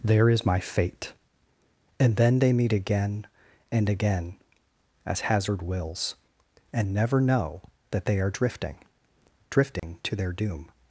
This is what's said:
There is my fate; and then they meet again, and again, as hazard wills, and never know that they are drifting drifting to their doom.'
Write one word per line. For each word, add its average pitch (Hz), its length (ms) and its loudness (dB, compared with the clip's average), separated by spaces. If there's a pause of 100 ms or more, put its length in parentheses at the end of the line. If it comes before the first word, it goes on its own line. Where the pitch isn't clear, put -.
There 110 280 6
is 113 160 0
my 92 120 2
fate; - 540 -4 (840)
and 120 160 4
then 123 240 4
they 127 140 4
meet 120 200 2
again, 101 540 -2 (440)
and 107 160 2
again, 95 500 -2 (680)
as - 160 -4
hazard 101 400 0
wills, 85 540 -6 (580)
and 104 180 -2
never 120 300 2
know 117 400 0 (300)
that - 140 -2
they 101 120 2
are 98 140 0
drifting 98 460 -4 (760)
drifting 82 500 -2
to - 140 -6
their 95 160 -4
doom.' 90 400 -6 (180)